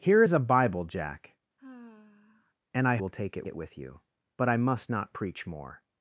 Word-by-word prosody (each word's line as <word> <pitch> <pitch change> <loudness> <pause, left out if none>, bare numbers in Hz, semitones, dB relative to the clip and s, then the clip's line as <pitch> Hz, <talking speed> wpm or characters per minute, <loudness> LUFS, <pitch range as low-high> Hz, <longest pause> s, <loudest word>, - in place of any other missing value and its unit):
Here 210 +5 +8
is 225 - +7
a 165 - +5
Bible, 120 -9 +3
Jack, 80 - -9 1.4
and 130 0 +2
I 125 -1 +4
will 95 -2 -4
take 95 0 -8
it - - -9
it - - -10
with - - -12
you; 65 -2 -15 0.4
but 125 - +2
I 120 - +4
must 125 0 0
not 110 -5 -4
preach 100 -3 -8
more. 75 -7 -13
115 Hz, 190 wpm, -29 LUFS, 90-130 Hz, 1.4 s, Here